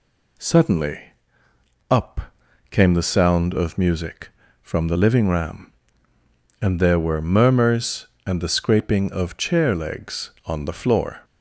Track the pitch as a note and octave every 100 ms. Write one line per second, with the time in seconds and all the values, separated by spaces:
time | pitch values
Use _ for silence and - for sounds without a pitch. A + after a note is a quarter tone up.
0 | _ _ _ _ - E3 D#3+ E2+ D2 -
1 | - _ _ _ _ _ _ _ _ B2+
2 | - - - _ _ _ _ - F#2 F2
3 | E2 G2 F2 F2 F2 F2 E2+ - F2+ E2
4 | E2 - - _ _ _ - E2+ E2 E2+
5 | G#2+ B2 G2+ F2 D#2+ - - _ _ _
6 | _ _ _ _ _ _ G2 F2 F2+ E2+
7 | D#2+ D#2 D#2+ G2 B2 B2+ A#2 A#2 - -
8 | - _ - F2+ E2+ - - G#2+ - G#2
9 | G2 F#2 F2+ - - E3+ D3+ F2+ D#2 -
10 | - - - _ - D#2 D2 F2 B2 G#2+
11 | - - _ _